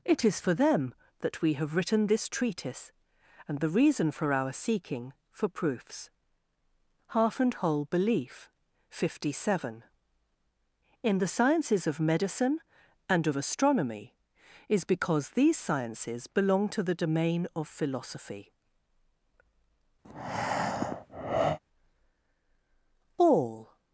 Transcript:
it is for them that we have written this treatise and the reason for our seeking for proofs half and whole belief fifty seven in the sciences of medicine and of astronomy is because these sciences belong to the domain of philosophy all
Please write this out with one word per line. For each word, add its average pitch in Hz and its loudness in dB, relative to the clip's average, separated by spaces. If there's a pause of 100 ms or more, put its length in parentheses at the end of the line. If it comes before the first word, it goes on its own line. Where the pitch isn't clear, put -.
it 330 2
is 202 4
for 180 0
them 190 2 (260)
that - -4
we 160 2
have 151 -4
written 214 2
this 220 0
treatise - -6 (560)
and 147 -4
the 156 0
reason 208 4
for 147 -2
our 135 -2
seeking 139 -4 (180)
for - -4
proofs - -6 (1000)
half 226 2
and 247 2
whole 151 0
belief 180 -2 (400)
fifty - -4
seven 120 -4 (1200)
in 190 2
the 185 0
sciences 240 2
of 151 -2
medicine 190 0 (480)
and 170 2
of 143 0
astronomy 139 -2 (520)
is 202 2
because 165 0
these 302 2
sciences 120 -4
belong 196 2
to 208 -4
the 175 -2
domain 165 0
of 156 -4
philosophy 123 -8 (4000)
all 131 4 (140)